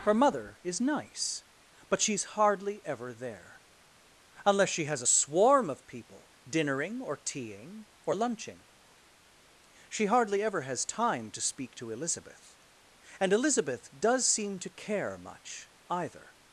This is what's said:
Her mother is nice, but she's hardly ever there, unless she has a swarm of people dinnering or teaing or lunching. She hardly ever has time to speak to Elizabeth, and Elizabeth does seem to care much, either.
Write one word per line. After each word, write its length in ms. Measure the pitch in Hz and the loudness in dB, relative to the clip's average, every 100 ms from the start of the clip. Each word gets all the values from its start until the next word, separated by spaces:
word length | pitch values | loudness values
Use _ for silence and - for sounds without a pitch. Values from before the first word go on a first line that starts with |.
Her 120 | - | 4
mother 420 | 214 277 147 104 - | 6 4 2 -10 -10
is 180 | 180 175 | -8 -2
nice, 600 | 254 285 104 - - - - - - - - | 0 -2 -6 -8 -6 -6 -14 -20 -20 -20 -2
but 140 | 190 | 0
she's 320 | - 202 - | 2 0 -4
hardly 480 | 208 208 196 202 208 | 4 4 4 -4 -6
ever 300 | 165 123 123 | -8 -6 -8
there, 480 | 113 123 98 - - - - - - - - - - 208 | -8 -10 -10 -16 -20 -20 -20 -20 -20 -20 -20 -20 0 2
unless 220 | 196 185 | 4 2
she 160 | - | 2
has 180 | 147 143 | -2 0
a 40 | |
swarm 640 | 123 - - 160 233 277 185 | 2 2 4 6 8 6 4
of 200 | 127 - | -6 -10
people 420 | 123 - 98 - - 123 | -16 -16 -20 -20 -20 -2
dinnering 540 | 156 147 135 165 240 | 0 2 0 -2 -6
or 140 | 202 139 | -6 -6
teaing 720 | - 147 113 98 135 220 214 - - | -6 -8 -10 -12 -16 -16 -18 -8 -2
or 80 | |
lunching. 480 | 180 240 226 - 85 - - - - - _ _ - - - - - - | 0 0 -2 -10 -14 -20 -20 -20 -20 -20 _ _ -20 -20 -20 -20 -20 -12
She 180 | - 202 | -2 2
hardly 340 | 247 220 196 | 4 2 0
ever 200 | 214 190 | 0 -2
has 240 | 131 123 | -4 -6
time 480 | - - 233 147 110 | -6 -2 -2 -2 -6
to 80 | 113 | -6
speak 340 | - - 127 | -6 -6 -12
to 160 | - 117 | -10 -10
Elizabeth, 680 | 110 165 - - - - - - - - - - - | -6 -4 -6 -8 -20 -20 -20 -20 -20 -20 -20 -20 -2
and 140 | 190 | 2
Elizabeth 560 | 208 294 247 151 120 - 139 | 4 4 2 0 -6 -10 0
does 260 | 208 254 | 2 4
seem 360 | 226 - 202 190 | 2 0 -2 -6
to 100 | 180 | -10
care 480 | - - 208 120 95 | -12 -4 -2 -2 -6
much, 500 | 90 87 - - - - - | -12 -16 -16 -16 -18 -20 -6
either. 460 | 175 151 151 - - _ | -4 -4 -10 -20 -20 _